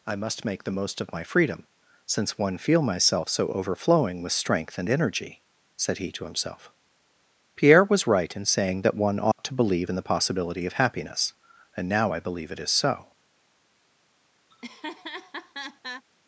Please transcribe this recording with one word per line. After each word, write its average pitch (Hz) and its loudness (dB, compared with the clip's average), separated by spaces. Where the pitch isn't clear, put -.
I 107 -2
must 107 -6
make 101 -4
the - -4
most 98 -4
of 101 -6
my 85 -8
freedom, 120 0
since - -2
one 95 0
feel 160 4
myself 92 2
so - 0
overflowing 95 2
with 87 -6
strength - -2
and 90 -2
energy," 117 -2
said - -2
he 90 -6
to - -10
himself." 85 -8
Pierre 151 10
was 202 2
right 95 2
in 101 -6
saying 95 0
that - -8
one 101 0
ought 107 0
to - -8
believe 95 0
in 92 -2
the 92 -4
possibility 87 -2
of - -6
happiness, 90 -2
and 90 -6
now 104 2
I 82 -4
believe 85 -8
it 78 -8
is 78 -6
so. - -2